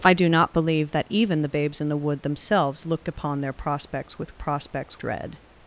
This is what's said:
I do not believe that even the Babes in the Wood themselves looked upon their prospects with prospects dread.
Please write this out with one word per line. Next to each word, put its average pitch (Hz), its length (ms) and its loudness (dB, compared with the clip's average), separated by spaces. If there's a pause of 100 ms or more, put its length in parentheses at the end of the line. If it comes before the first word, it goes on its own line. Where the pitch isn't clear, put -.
I 185 100 8
do 175 140 6
not 165 260 4
believe 160 380 2
that - 180 0
even 196 320 2
the 147 80 -2
Babes 147 300 -2
in 151 100 -2
the 147 80 0
Wood 147 260 -2
themselves 147 640 0
looked 165 220 -2
upon 143 340 -4
their 135 120 -4
prospects - 640 -6
with - 180 -10
prospects - 640 -6
dread. - 440 -8 (280)